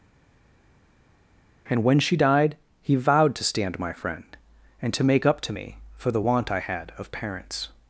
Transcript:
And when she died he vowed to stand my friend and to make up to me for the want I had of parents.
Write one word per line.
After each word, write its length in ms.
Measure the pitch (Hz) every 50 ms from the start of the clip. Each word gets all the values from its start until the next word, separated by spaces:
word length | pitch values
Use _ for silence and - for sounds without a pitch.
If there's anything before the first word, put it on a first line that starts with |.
| _ _ _ _ _ _ _ _ _ _ _ _ _ _ _ _ _ _ _ _ _ _ _ _ _ _ _ _ _ _ _ _ _ -
And 140 | 123 120
when 160 | 107 123 139 147
she 180 | - - 180
died 420 | 151 147 135 139 143 151 156 151 _ _ _ _ _
he 140 | _ - 139
vowed 400 | 131 123 143 143 151 156 147 110
to 80 | - -
stand 360 | - - - 101 92 87 90
my 140 | 90 85 82
friend 320 | - - 90 82 85 - _ - - _ _ - - _ - _ _
and 120 | - 117 -
to 100 | - 135
make 220 | 131 135 131 -
up 160 | 139 151 -
to 120 | - -
me 260 | 107 95 101 104 - - - - -
for 180 | - - 123
the 100 | 113 110
want 320 | 104 117 123 123 113 -
I 100 | 101 92
had 320 | - - 92 85 82 87 -
of 140 | - 101 -
parents. 600 | - - 120 104 95 90 - - - - - - - _ _